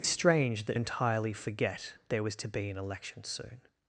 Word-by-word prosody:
It - - +4
strange 150 -10 +5
that 120 - 0
entirely 110 -2 +1
forget 110 0 -2 0.2
there 105 - +2
was 105 -1 -2
to 115 +2 -5
be 100 -1 -3
an 95 - -8
election 95 0 -8
soon. - - -7
110 Hz, 185 wpm, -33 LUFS, 105-120 Hz, 0.2 s, strange